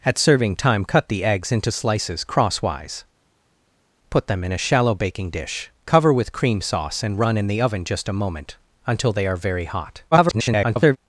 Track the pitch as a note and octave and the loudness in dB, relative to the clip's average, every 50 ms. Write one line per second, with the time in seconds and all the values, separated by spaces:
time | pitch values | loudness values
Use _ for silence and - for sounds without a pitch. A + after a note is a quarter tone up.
0 | - C3 B2 - - E3 D3 C3 A#2+ G#2 F#2 - - C#3 A2+ G2+ G2 - - D#3+ | -2 -2 -2 2 4 4 4 4 4 0 -2 0 2 2 2 2 0 2 2 0
1 | - - A2 F#2+ F2+ A2 G#2 F#2+ F2 - B2+ A2 - A#2 - - - A2+ G#2+ G#2+ | 2 2 -4 -2 0 0 0 -2 -2 -2 -2 0 0 -2 -4 -2 -2 -2 -2 -2
2 | - - F2 - - - - C#3+ A#2+ G2 - - - F#2+ D2 C#2 D2+ - - - | -4 -6 -8 -8 -8 -2 2 2 2 2 0 -2 -2 -4 -4 -6 -10 -14 -14 -16
3 | - _ _ _ _ _ _ _ _ _ _ _ _ _ _ _ _ _ _ _ | -16 _ _ _ _ _ _ _ _ _ _ _ _ _ _ _ _ _ _ _
4 | _ _ - D3 - - G2+ F#2 F2+ F2+ F#2 F2+ - - D3 B2+ B2 A#2+ G#2+ F2 | _ _ 0 0 0 0 -4 -2 -2 -2 -4 -4 0 2 2 4 4 2 0 0
5 | G#2+ F#2 - - F#2+ F2+ D#2+ - - - - - - - _ _ _ - - E3 | -2 -4 -4 -6 -8 -6 -6 -8 -8 -8 -10 -10 -12 -14 _ _ _ 4 4 6
6 | D#3 D#3+ C#3 B2 A2 - - - - B2+ A2 G2 - - - F2 D2+ D2+ - - | 6 6 4 4 0 -2 -4 -2 0 0 0 0 -2 -4 -4 -4 -4 -6 -6 -6
7 | - G#2+ G2+ G2 A#2 A2+ A2 G#2+ G2+ G2+ G2+ A2 B2 B2 G#2+ F#2+ E2+ - G#2 - | -4 -4 0 0 0 2 2 0 0 0 0 0 0 0 -2 -4 -4 -4 -6 -4
8 | - - F#2+ G2+ G#2 F#2+ E2+ D2+ C#2 - - _ _ _ _ _ _ - A#2+ - | -4 -4 -4 -2 -4 -4 -6 -8 -12 -16 -20 _ _ _ _ _ _ -4 -4 0
9 | - A#2+ G2 G#2 G2 F#2+ F#2 F2 E2+ G2 F2+ F2+ E2+ D#2+ - F#2 D2+ - - - | 0 0 0 0 0 -2 -2 -2 -2 -2 -2 -2 -4 -6 -8 -8 -8 -10 -16 -20
10 | - _ D#3 E3+ E3+ F3 - A2 - - A2 G#2 G2 A#2 G#2+ A#2 - D3+ C3+ _ | -2 _ 4 4 4 4 2 0 0 0 0 2 2 2 2 4 4 4 4 _
11 | _ | _